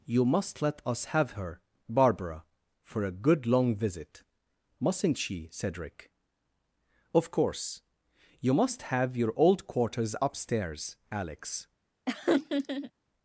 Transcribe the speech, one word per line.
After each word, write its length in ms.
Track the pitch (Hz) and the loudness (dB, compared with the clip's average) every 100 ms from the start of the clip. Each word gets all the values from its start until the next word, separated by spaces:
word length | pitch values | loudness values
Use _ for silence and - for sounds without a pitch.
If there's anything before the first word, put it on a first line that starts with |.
You 200 | - 120 | 0 2
must 360 | 123 170 190 - | 4 2 -2 -2
let 200 | 151 - | -2 -2
us 200 | - 120 | -4 -4
have 260 | - 156 139 | -2 0 0
her, 300 | 107 90 85 _ _ - | -2 -8 -10 _ _ -2
Barbara, 560 | 117 131 95 87 80 - _ _ _ | 4 6 4 -4 -8 -14 _ _ _
for 200 | _ 113 | _ -2
a 80 | 98 | -2
good 340 | 92 120 165 | 0 2 2
long 300 | 117 127 127 | 4 4 4
visit. 480 | 104 110 87 - - _ _ _ _ _ _ | 2 -2 -4 -14 -18 _ _ _ _ _ _
Mustn't 380 | 135 190 180 135 | -2 0 0 0
she, 300 | - 92 80 | -4 -8 -10
Cedric?" 600 | - 101 87 76 - - _ _ _ _ _ _ _ _ _ _ | -6 -6 -6 -10 -12 -20 _ _ _ _ _ _ _ _ _ _
"Of 180 | 165 - | 0 2
course. 500 | - 120 - - - _ _ _ _ _ _ | 0 0 0 -10 -12 _ _ _ _ _ _
You 120 | 120 | 2
must 420 | 143 262 - - | 2 2 -2 -4
have 220 | 127 131 123 | -2 0 0
your 160 | 113 | -2
old 320 | 131 165 190 - | 4 4 4 -2
quarters 480 | 127 117 - 113 107 | -2 0 0 -4 -2
upstairs, 760 | 143 - - 117 87 76 - - _ | -4 -4 -4 -4 -4 -8 -12 -14 _
Alex." 560 | 104 87 73 - - - _ _ _ - - - 302 - 285 277 277 277 _ _ _ | -8 -6 -10 -12 -12 -14 _ _ _ -10 -4 0 0 0 -6 -4 -8 -10 _ _ _